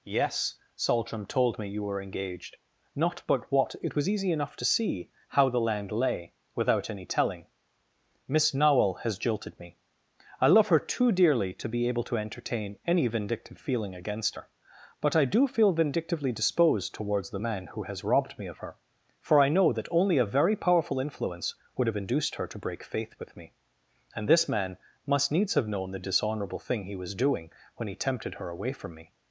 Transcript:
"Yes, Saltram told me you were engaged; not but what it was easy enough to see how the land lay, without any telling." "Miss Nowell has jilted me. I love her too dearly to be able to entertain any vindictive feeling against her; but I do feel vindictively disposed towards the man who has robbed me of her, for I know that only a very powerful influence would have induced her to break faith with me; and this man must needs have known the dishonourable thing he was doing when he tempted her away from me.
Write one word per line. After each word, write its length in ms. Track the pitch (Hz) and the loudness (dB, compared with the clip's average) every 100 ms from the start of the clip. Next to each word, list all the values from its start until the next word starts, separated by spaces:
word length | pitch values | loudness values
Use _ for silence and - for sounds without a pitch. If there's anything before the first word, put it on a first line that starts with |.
"Yes, 520 | - 107 143 - - - _ | -2 0 0 -2 -6 -8 _
Saltram 520 | - - 120 110 110 101 | -4 0 0 0 -6 -2
told 320 | 131 123 113 | 2 2 0
me 100 | 104 | -4
you 140 | 104 | -4
were 180 | 104 98 | -4 -4
engaged; 560 | 98 95 95 90 - - _ _ _ | -4 -4 -4 -6 -12 -18 _ _ _
not 260 | 139 170 - - | -2 -2 -2 0
but 240 | 131 - | 0 2
what 240 | 139 127 - | 0 0 -4
it 120 | 156 | -2
was 140 | 147 147 | -2 0
easy 220 | 214 190 | 0 0
enough 240 | 156 139 | 0 -2
to 100 | - | -4
see 460 | - - 220 95 87 _ _ | -2 0 0 -2 -8 _ _
how 200 | - 135 | 2 4
the 140 | 120 | 2
land 300 | 117 104 101 | 0 -2 -2
lay, 420 | 110 127 98 85 _ _ | 0 0 -2 -8 _ _
without 340 | - 113 110 - | -2 2 2 0
any 160 | 101 | -8
telling." 400 | 90 - 127 87 - _ _ _ _ _ _ _ - | -4 0 0 -2 -12 _ _ _ _ _ _ _ -2
"Miss 240 | 151 - | 0 0
Nowell 440 | 131 151 139 101 - | 2 4 4 2 0
has 160 | 117 98 | -4 -2
jilted 400 | 120 107 - - | -2 -2 -6 -12
me. 180 | 87 _ _ _ _ _ - - | -16 _ _ _ _ _ -20 0
I 80 | 131 | 4
love 220 | 202 202 | 6 6
her 100 | 165 | 2
too 320 | - - 247 | 2 0 2
dearly 420 | 185 170 127 95 | 4 4 4 0
to 160 | - 117 | -4 -4
be 180 | 117 120 | -2 0
able 160 | 120 | -2
to 120 | 113 113 | -2 -2
entertain 600 | 107 - - 113 104 104 - | -4 -8 -6 -4 -4 -6 0
any 180 | 180 | 2
vindictive 540 | 123 110 104 92 - 95 | 2 0 -2 -4 -4 -10
feeling 340 | - 120 101 | -2 -2 -2
against 440 | 90 90 107 - | -6 -6 -4 -4
her; 120 | - - _ _ - - _ | -8 -16 _ _ -20 -20 _
but 160 | 147 160 | 2 4
I 80 | |
do 240 | 135 202 269 | 4 4 2
feel 240 | - 208 | 4 4
vindictively 580 | 160 156 165 - 156 139 | 4 2 0 -2 -2 -2
disposed 640 | 113 - - 170 110 - | -2 -2 4 4 4 -2
towards 360 | - 104 101 95 | -6 -2 -2 -2
the 120 | 98 | -4
man 280 | 117 101 92 | -4 -4 -6
who 100 | - | -8
has 200 | 98 98 | -6 -4
robbed 340 | 104 131 135 - | 2 2 2 -10
me 80 | |
of 140 | 95 - | -10 -8
her, 160 | 87 - _ _ _ _ | -12 -12 _ _ _ _
for 200 | - 147 | 2 4
I 80 | 139 | 6
know 240 | 170 175 | 4 4
that 140 | 113 - | 2 0
only 300 | 165 196 151 | 0 2 2
a 60 | 104 | 2
very 280 | 127 175 | 2 2
powerful 440 | 214 - 175 - 131 | 2 2 2 2 -4
influence 560 | 143 - 104 87 - - _ | -4 -4 -4 -4 -8 -10 _
would 120 | - 117 | -2 0
have 100 | 104 | 0
induced 380 | 98 139 - | 0 -2 -2
her 100 | - 90 | -6 -8
to 100 | 104 | -6
break 240 | 95 87 | -6 -6
faith 320 | - 110 113 - | -6 -6 -6 -10
with 180 | 113 | -14
me; 180 | - 85 _ _ _ _ _ _ | -12 -18 _ _ _ _ _ _
and 140 | - 107 | -6 2
this 180 | 165 - | 2 4
man 300 | 113 95 92 _ _ - | -2 -2 -6 _ _ -2
must 240 | 139 - | 0 2
needs 240 | 160 208 | 0 2
have 120 | - 110 | 0 0
known 220 | 101 95 | -4 -4
the 100 | 95 | -6
dishonourable 600 | 92 90 107 110 101 92 | -4 -2 -2 -2 -4 -8
thing 260 | - 117 | -4 -6
he 100 | 95 | -4
was 200 | 98 90 | -6 -8
doing 360 | 95 135 110 82 - - - | 0 0 0 -4 -20 -20 -8
when 100 | 107 | -8
he 80 | |
tempted 400 | 95 - 127 - | -4 -4 -2 -6
her 140 | - 90 | -6 -8
away 240 | 87 113 | -4 -6
from 200 | 135 95 | -6 -10
me. 200 | 80 82 _ _ | -12 -20 _ _